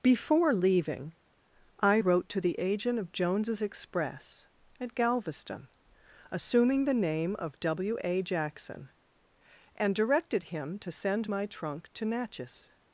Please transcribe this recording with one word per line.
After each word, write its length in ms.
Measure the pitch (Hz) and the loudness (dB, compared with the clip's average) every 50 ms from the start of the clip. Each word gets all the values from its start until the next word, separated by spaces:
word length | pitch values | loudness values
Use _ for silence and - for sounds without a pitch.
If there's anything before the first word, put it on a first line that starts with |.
| - | 6
Before 480 | 254 254 - - - 311 320 339 320 | 6 4 4 4 2 4 4 6 4
leaving, 600 | 254 185 175 190 190 180 151 - 143 - 135 160 - _ _ _ _ _ _ _ _ _ - _ _ - | 4 4 4 4 4 4 2 0 -6 -6 -8 -12 -14 _ _ _ _ _ _ _ _ _ -20 _ _ 2
I 200 | - 202 208 | 4 4 4
wrote 340 | 220 208 185 175 180 - _ | 6 6 4 4 4 2 _
to 100 | - 202 | -4 0
the 140 | 170 175 - - | 0 0 0 0
agent 400 | 175 190 202 208 - 240 240 233 | 0 0 -2 0 0 -2 -2 -2
of 120 | 190 165 | -4 -6
Jones's 520 | - - 180 175 185 208 214 233 226 202 220 | -4 -2 0 0 2 0 0 -2 -2 -2 -4
Express, 800 | 202 - - - _ - 180 156 127 - 131 - - - - - _ _ _ _ _ _ _ | -6 -6 -10 -16 _ -2 -2 -2 -2 -4 -10 -16 -18 -20 -20 -20 _ _ _ _ _ _ _
at 140 | 247 233 _ | -10 -6 _
Galveston, 760 | - 233 233 247 247 208 - 143 - - - - 101 131 - _ _ _ _ _ _ _ - - - - - | 0 2 2 2 0 -2 -6 -8 -8 -8 -10 -10 -12 -12 -18 _ _ _ _ _ _ _ -20 -20 -20 -12 -8
assuming 540 | - 170 - - - 240 240 247 269 269 277 | -8 -8 -4 2 4 4 4 4 2 2 2
the 100 | 277 262 | 2 2
name 420 | 233 196 160 156 156 165 175 208 - | 2 2 0 0 0 -2 -2 -2 -4
of 200 | - 156 - _ | -6 -8 -8 _
W. 380 | - 165 160 160 185 208 226 - - | -2 -2 -2 -2 -2 -4 -4 -2 -2
A. 180 | 180 180 185 | -2 -2 -2
Jackson, 680 | 185 - 185 165 156 151 - - - - - - 139 - _ _ _ _ _ _ _ _ _ _ _ _ - - _ _ _ | -2 -2 -2 -2 -2 -4 -6 -10 -12 -12 -12 -14 -14 -18 _ _ _ _ _ _ _ _ _ _ _ _ -20 -20 _ _ _
and 220 | - 214 202 196 | 0 0 0 2
directed 480 | 208 220 226 277 320 - _ - 190 - | 2 2 4 4 2 2 _ -2 -2 -2
him 340 | - 175 156 139 147 185 208 | -4 -6 -6 -6 -6 -8 -8
to 120 | - 180 | -8 -10
send 400 | 160 - - 196 196 220 220 208 | -10 -4 -2 -2 0 0 -2 -2
my 160 | 202 196 202 | -2 -4 -4
trunk 440 | 208 - - - 151 143 160 - - _ | -6 -6 -8 -6 -6 -6 -8 -12 -14 _
to 120 | - 226 | -4 -4
Natchez. 680 | 220 226 240 247 - - - 127 120 - - - - _ _ _ _ | -2 -2 -2 -6 -6 -8 -12 -12 -12 -14 -20 -20 -20 _ _ _ _